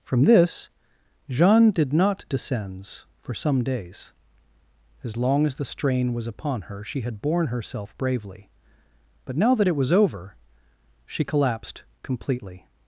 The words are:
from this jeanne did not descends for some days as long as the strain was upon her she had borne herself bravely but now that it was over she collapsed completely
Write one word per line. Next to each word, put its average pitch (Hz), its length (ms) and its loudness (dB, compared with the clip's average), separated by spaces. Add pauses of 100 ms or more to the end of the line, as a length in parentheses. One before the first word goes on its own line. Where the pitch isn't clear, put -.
from 123 200 2
this 175 460 4 (600)
jeanne 202 420 6
did 143 220 0
not 185 360 0
descends 98 760 -6 (160)
for - 120 -8
some 135 300 0
days 107 480 -6 (920)
as 113 140 -6
long 135 280 2
as 143 100 -2
the 139 100 -6
strain 127 480 0
was 117 140 -4
upon 120 360 -6
her 101 200 -12
she 131 180 -6
had 110 200 -8
borne 165 260 0
herself 113 520 -8
bravely 104 520 -4 (760)
but 127 120 -6
now 233 180 4
that 208 140 4
it 160 80 2
was 135 160 2
over 117 440 2 (680)
she - 180 -4
collapsed 131 580 -2 (200)
completely 120 640 -6 (200)